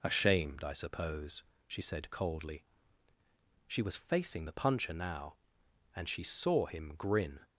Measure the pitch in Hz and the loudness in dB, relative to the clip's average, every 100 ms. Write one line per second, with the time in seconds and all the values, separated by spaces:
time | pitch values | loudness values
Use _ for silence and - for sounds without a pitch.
0 | 82 - 101 95 73 69 73 71 - - | 2 6 6 6 4 -4 -6 -6 -6 -4
1 | 82 78 73 - - _ _ - - 78 | -4 -4 -6 -10 -14 _ _ -6 -4 -4
2 | - - 90 80 78 76 _ _ _ _ | -6 -2 -2 -2 -6 -10 _ _ _ _
3 | _ _ _ _ _ _ _ - 101 - | _ _ _ _ _ _ _ -2 0 -4
4 | - 175 175 85 78 - 135 127 - 82 | 0 0 0 -6 -6 0 2 2 0 -2
5 | 90 78 73 - _ _ _ _ _ - | -4 -4 -8 -14 _ _ _ _ _ -8
6 | 85 - 85 - 175 165 87 82 78 78 | -6 -6 -4 0 4 4 2 -4 -8 -4
7 | 101 104 82 69 - | 2 4 2 -6 -16